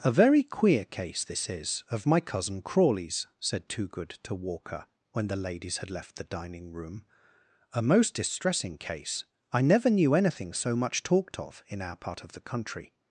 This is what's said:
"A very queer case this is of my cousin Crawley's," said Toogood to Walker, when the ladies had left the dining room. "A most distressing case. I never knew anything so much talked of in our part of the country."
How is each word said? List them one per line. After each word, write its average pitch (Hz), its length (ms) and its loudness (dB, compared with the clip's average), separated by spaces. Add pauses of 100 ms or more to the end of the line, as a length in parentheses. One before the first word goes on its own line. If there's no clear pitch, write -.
"A 131 80 4
very 254 300 8
queer 170 420 4
case - 400 -6
this - 240 -6
is 80 440 -6
of 113 160 -2
my 160 120 6
cousin 98 440 -4
Crawley's," 104 640 0 (120)
said - 300 -6
Toogood 90 540 -8
to - 100 -8
Walker, 90 540 -8 (240)
when 107 160 -2
the 98 80 -2
ladies 92 420 -6
had 95 140 -8
left 85 240 -10
the - 180 -12
dining 87 380 -10
room. 82 340 -12 (680)
"A 117 100 0
most 190 320 4
distressing 101 640 -4
case. - 460 -8 (280)
I 123 80 4
never 214 300 6
knew 160 240 6
anything 170 380 0
so 120 220 -2
much 123 280 -2
talked - 340 0
of - 300 -12
in 98 160 -8
our 87 120 -6
part - 280 -8
of 85 80 -18
the - 80 -16
country." - 540 -8 (160)